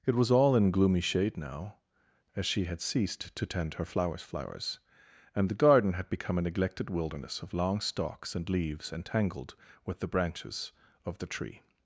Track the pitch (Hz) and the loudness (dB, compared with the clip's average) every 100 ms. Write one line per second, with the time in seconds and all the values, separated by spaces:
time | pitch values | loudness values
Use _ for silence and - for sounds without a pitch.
0 | - 120 117 123 139 123 101 92 95 90 | 2 2 6 6 6 6 6 6 6 4
1 | - 90 104 85 71 71 101 - _ _ | 2 0 0 -2 -8 -8 -10 -14 _ _
2 | _ _ _ - 92 - 87 85 - 135 | _ _ _ -6 -2 -2 -2 -4 -4 -2
3 | 98 - - - 101 92 80 - 82 95 | -2 -4 -12 -6 -4 -2 -4 -4 -4 -2
4 | 90 73 - 80 50 50 - - _ _ | -2 -4 -8 -8 -8 -10 -10 -12 _ _
5 | _ - _ - 95 98 147 139 101 90 | _ -20 _ -2 0 4 8 8 6 -2
6 | - 95 - 90 87 90 92 - 95 85 | -4 -6 -2 0 0 0 -2 -2 -4 -2
7 | 80 73 65 - - 85 90 104 - - | -4 -6 -10 -10 -6 -2 0 -2 -4 -4
8 | 78 - - 87 82 92 80 76 - 78 | -6 -6 -8 -6 0 0 0 -4 -8 -10
9 | - 113 101 71 65 - - - - 90 | -4 0 0 -2 -12 -16 -20 -12 -10 -6
10 | 87 92 87 - - - - _ _ _ | -2 0 0 -4 -12 -12 -12 _ _ _
11 | - - 87 - - - _ _ | -10 -8 -10 -8 -8 -10 _ _